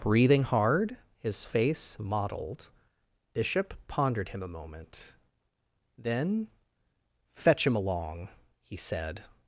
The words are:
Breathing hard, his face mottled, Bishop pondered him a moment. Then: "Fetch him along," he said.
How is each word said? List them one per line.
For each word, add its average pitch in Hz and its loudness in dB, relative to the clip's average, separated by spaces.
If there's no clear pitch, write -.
Breathing 127 6
hard, 131 2
his - -2
face 127 0
mottled, 101 -4
Bishop 180 -2
pondered 123 0
him 98 -8
a 90 -8
moment. 80 -14
Then: 151 -2
"Fetch - 4
him 127 2
along," 87 -4
he - -12
said. 80 -4